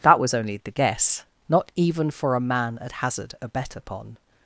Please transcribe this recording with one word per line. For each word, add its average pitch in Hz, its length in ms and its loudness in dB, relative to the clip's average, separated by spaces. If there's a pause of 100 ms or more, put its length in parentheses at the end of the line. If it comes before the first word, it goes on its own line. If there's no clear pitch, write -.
That 151 160 10
was 127 140 0
only 107 300 -4
the 104 80 -10
guess, - 520 0 (240)
not 165 280 2
even 165 360 2
for 135 240 -2
a 123 40 0
man 123 420 -2
at 127 120 -10
hazard - 480 -6
a 123 60 -10
bet 131 280 -8
upon. 110 420 -12 (280)